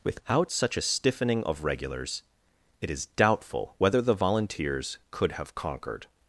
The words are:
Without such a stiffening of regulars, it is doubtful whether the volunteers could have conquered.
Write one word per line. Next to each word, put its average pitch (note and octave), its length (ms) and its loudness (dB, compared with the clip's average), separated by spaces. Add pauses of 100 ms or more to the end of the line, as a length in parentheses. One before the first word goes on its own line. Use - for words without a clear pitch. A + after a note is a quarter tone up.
Without - 480 0
such - 280 -2
a - 40 -2
stiffening A#2+ 600 0
of D2+ 220 -2
regulars, C2 580 -4 (560)
it D#2+ 100 -4
is D2 180 -6 (100)
doubtful G#2+ 600 2
whether G2+ 220 6
the A#2+ 140 2
volunteers F#2 840 0 (140)
could - 220 0
have - 220 -10
conquered. B1 520 -6 (200)